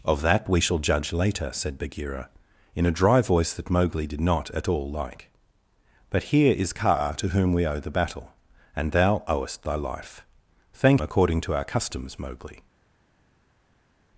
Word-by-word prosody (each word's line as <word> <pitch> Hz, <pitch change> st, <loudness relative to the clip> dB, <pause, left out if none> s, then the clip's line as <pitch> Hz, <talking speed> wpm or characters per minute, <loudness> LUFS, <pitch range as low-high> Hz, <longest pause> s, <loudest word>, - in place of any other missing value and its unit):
"Of 75 Hz, -2 st, +1 dB
that 95 Hz, +5 st, +3 dB
we 90 Hz, -2 st, +4 dB
shall 85 Hz, 0 st, +2 dB
judge 75 Hz, +1 st, 0 dB
later," 100 Hz, +4 st, -1 dB
said 65 Hz, -, -4 dB
Bagheera, 70 Hz, -4 st, -8 dB, 0.5 s
in 85 Hz, -, +1 dB
a 85 Hz, -2 st, +1 dB
dry 120 Hz, +8 st, +6 dB
voice 85 Hz, -6 st, +1 dB
that -, -, -11 dB
Mowgli 85 Hz, -4 st, +1 dB
did 75 Hz, +1 st, -7 dB
not 85 Hz, -2 st, 0 dB
at -, -, -6 dB
all 70 Hz, 0 st, -1 dB
like. 75 Hz, -4 st, -9 dB, 0.8 s
"But -, -, -2 dB
here 145 Hz, -2 st, +6 dB
is 95 Hz, -2 st, -2 dB
Kaa 75 Hz, 0 st, +1 dB
to 95 Hz, -, -3 dB
whom 95 Hz, -1 st, +2 dB
we 85 Hz, -1 st, +1 dB
owe 75 Hz, -1 st, -3 dB
the 70 Hz, -, -9 dB
battle -, -, -3 dB, 0.4 s
and 75 Hz, +1 st, -4 dB
thou 95 Hz, +4 st, +4 dB
owest -, -, -3 dB
thy 75 Hz, -, -3 dB
life. 75 Hz, -1 st, -8 dB, 0.5 s
Thank 135 Hz, 0 st, +5 dB
according 85 Hz, -4 st, +2 dB
to -, -, -3 dB
our -, -, -1 dB
customs, 65 Hz, +1 st, -5 dB
Mowgli." 65 Hz, -2 st, -12 dB
85 Hz, 170 wpm, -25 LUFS, 75-95 Hz, 0.8 s, dry